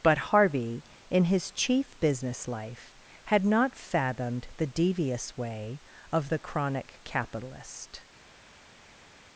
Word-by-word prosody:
But 155 -2 +7
Harvey 140 - +3 0.3
in 180 0 +5
his 185 0 +1
chief 265 +1 +1
business 130 -6 0
life 120 0 -9 0.3
had 210 -2 +4
not 235 +5 +4
fathomed 125 -6 -2
the 160 - 0
devious 165 -4 -1
way 115 +2 -7 0.3
of 160 -4 0
the 160 - 0
chronic 140 -3 -4
capitalist. - - -7
145 Hz, 110 wpm, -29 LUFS, 125-185 Hz, 0.3 s, But